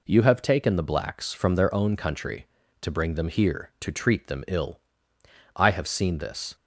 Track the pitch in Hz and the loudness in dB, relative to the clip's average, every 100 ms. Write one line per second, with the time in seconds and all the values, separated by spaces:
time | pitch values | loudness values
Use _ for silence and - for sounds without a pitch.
0 | - 101 123 127 - 135 123 90 78 76 | 4 6 6 4 2 2 2 0 0 -2
1 | - - - - 95 90 95 101 104 104 | -2 -10 -12 -2 0 2 2 2 -2 -2
2 | 85 73 - 53 - _ _ _ - 80 | -4 -4 -8 -10 -14 _ _ _ -6 -2
3 | 82 78 82 - 98 - - _ - - | -2 -2 -2 2 2 0 -10 _ -8 -2
4 | - 98 - 69 - 90 82 - _ _ | 0 0 -2 -10 -4 -4 -4 -10 _ _
5 | _ _ _ - _ - 101 85 73 - | _ _ _ -20 _ 2 4 4 -6 -2
6 | 92 80 58 - - - | -2 -2 -6 -8 -12 -14